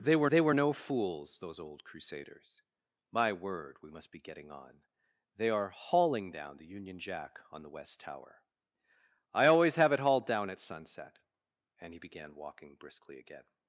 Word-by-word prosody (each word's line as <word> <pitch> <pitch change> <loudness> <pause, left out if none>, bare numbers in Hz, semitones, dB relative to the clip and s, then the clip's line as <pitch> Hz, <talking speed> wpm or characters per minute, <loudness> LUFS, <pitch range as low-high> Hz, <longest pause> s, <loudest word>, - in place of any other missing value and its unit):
They 155 +3 +4
were 150 -2 +3
they 160 +3 +5
were 155 -3 +4
no 145 +1 +3
fools, 90 - -5
those 80 - -13
old 75 -2 -16
crusaders. 70 - -12 0.5
My 115 -1 +2
word, 95 -1 -10
we 75 - -19
must 80 0 -16
be - - -20
getting 75 0 -16
on. 70 -2 -20 0.5
They 115 +2 -1
are 105 -2 -1
hauling 140 - 0
down 75 -3 -13
the 80 - -22
Union 95 0 -15
Jack - - -10
on 75 - -15
the 75 - -18
west - - -13
tower. - - -16 0.9
I - - +4
always 165 +1 +7
have 155 -3 +5
it 140 - +3
hauled 135 -2 +3
down 105 -4 -2
at 95 - -10
sunset," 80 0 -12 0.6
and 85 -1 -16
he 85 - -17
began 75 -2 -16
walking 75 -1 -16
briskly 70 - -17
again. - - -20
95 Hz, 180 wpm, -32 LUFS, -, 0.9 s, always